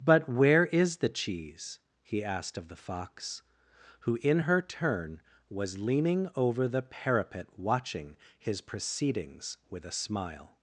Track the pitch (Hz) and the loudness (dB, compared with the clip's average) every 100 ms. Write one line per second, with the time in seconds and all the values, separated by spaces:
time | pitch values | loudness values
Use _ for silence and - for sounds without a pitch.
0 | 139 160 160 120 139 156 175 165 175 165 | 8 6 6 6 8 8 6 4 2 2
1 | 117 - - 87 78 - - - _ _ | -2 -2 -4 -6 -8 -12 -14 -14 _ _
2 | _ 107 104 95 - - 82 85 - 90 | _ -4 -2 -4 -6 -10 -12 -14 -8 -8
3 | 90 - - - _ _ _ _ - - | -8 -12 -12 -12 _ _ _ _ -20 -6
4 | - 117 139 165 156 180 180 - 160 98 | -4 0 2 2 4 0 0 -4 -2 -2
5 | 80 80 _ _ _ 98 98 95 107 135 | -4 -12 _ _ _ -6 -6 -4 0 0
6 | 165 180 190 - 123 117 127 131 131 - | 2 0 -2 0 0 2 0 -2 -4 -6
7 | 131 120 92 92 - - 95 123 123 85 | 0 0 0 -8 -12 -6 0 0 -2 -10
8 | 73 76 - _ - 98 - 107 - - | -10 -16 -20 _ -6 -6 -8 -10 -8 -2
9 | 143 110 73 71 - - _ 90 82 - | -2 -2 -6 -12 -14 -14 _ -12 -10 -8
10 | - 104 90 73 73 _ | -4 -4 -4 -10 -18 _